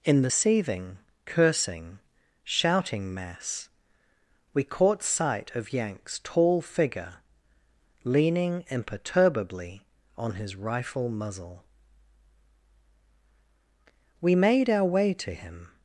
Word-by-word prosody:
In 140 -3 +5
the 130 - 0
seething, 120 - +1 0.3
cursing, 100 - +1 0.5
shouting 115 - 0
mass 90 -2 -8 0.8
we 140 - +1
caught 195 +9 +2
sight 155 -9 0
of 115 -3 -7
Yank's 110 -7 -6
tall 170 +1 +3
figure 120 - -3 0.9
leaning 170 +6 +1
imperturbably 100 - -1 0.3
on 115 -2 -5
his 100 0 -9
rifle 120 +5 -4
muzzle. 95 -5 -9 2.6
We 175 +1 +4
made 235 +7 +5
our 210 -4 +4
way 190 +2 +3
to 100 - -8
him. 85 0 -15
125 Hz, 95 wpm, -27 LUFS, -, 2.6 s, In